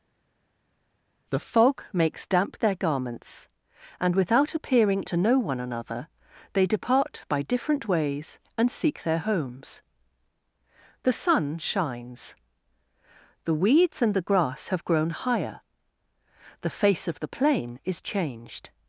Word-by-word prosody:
The - - 0
fog 245 +4 +3
makes 165 -4 0
damp 185 +1 +1
their 215 -3 +2
garments; 135 - -2 0.5
and, 180 0 +1
without 235 - +3
appearing 225 -10 +2
to 175 - -3
know 230 +9 +4
one 135 - -2
another, 120 +3 -6 0.4
they 190 -1 +4
depart 250 +7 0
by 145 -1 0
different 260 - -1
ways 155 -6 -1 0.2
and 240 +2 +3
seek 305 0 +1
their 165 0 +1
homes. 145 - -3 1.2
The 255 - +4
sun 165 - +2
shines; 125 - -2 1.1
the 165 - +1
weeds 270 - +4
and 215 -3 +3
the 195 -3 -1
grass 170 -9 +1
have 185 -3 -2
grown 160 -1 +1
higher; 245 +9 -2 1.0
the - - -4
face 200 -5 +3
of 160 -4 -4
the 155 - -5
plain 245 - 0
is 185 -3 +1
changed. 135 - -5
180 Hz, 125 wpm, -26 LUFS, 150-230 Hz, 1.2 s, know